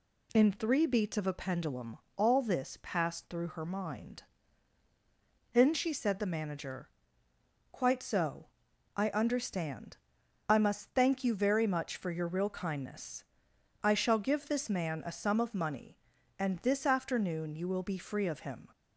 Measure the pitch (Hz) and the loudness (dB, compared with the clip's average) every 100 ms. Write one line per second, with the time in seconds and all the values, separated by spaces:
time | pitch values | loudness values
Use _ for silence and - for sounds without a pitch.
0 | _ _ _ 220 214 - 220 269 320 226 | _ _ _ 4 4 4 2 2 4 2
1 | 214 - 190 180 196 175 160 127 117 110 | 2 0 -2 -2 -2 -2 -2 -4 -8 -12
2 | _ - 220 262 233 165 170 - - 180 | _ 0 4 4 2 -2 -2 -12 -6 -2
3 | 170 - - 170 170 170 165 190 180 135 | -2 -4 -8 -6 -6 -6 -6 -6 -6 -8
4 | - - - _ _ _ _ _ _ _ | -12 -16 -20 _ _ _ _ _ _ _
5 | _ _ _ _ _ 233 262 320 330 285 | _ _ _ _ _ 6 6 4 -2 -2
6 | 208 190 196 160 151 147 139 131 - _ | -2 -2 -2 -2 -4 -8 -8 -10 -14 _
7 | _ _ _ _ _ _ _ - 247 254 | _ _ _ _ _ _ _ 0 0 2
8 | - 202 160 131 - _ _ _ _ - | 0 0 0 -4 -16 _ _ _ _ -2
9 | 214 208 226 247 - 190 156 120 - - | 0 2 0 0 -2 -4 -4 -6 -12 -20
10 | _ _ _ _ - 214 214 202 - - | _ _ _ _ 2 4 4 0 -2 2
11 | 254 262 247 202 202 214 220 175 - - | 4 4 0 2 2 4 2 0 -2 -6
12 | 185 170 170 185 202 - 170 147 135 156 | -6 -2 -2 0 -2 -2 -4 -4 -6 -10
13 | - - _ _ _ _ _ _ 208 208 | -14 -16 _ _ _ _ _ _ 2 2
14 | - 220 202 233 - 294 - 185 165 160 | 4 2 2 -2 0 -4 0 -2 0 -4
15 | 165 - 208 220 233 190 160 143 - - | -6 -4 0 0 0 -2 -2 -4 -12 -20
16 | _ _ _ - 196 185 240 269 294 262 | _ _ _ -4 -2 0 0 2 2 0
17 | - 247 190 160 156 151 175 185 185 185 | 0 0 0 -2 -4 -4 -2 -2 -2 -6
18 | - 208 190 151 151 120 - _ _ | -4 -2 -2 -2 -8 -10 -14 _ _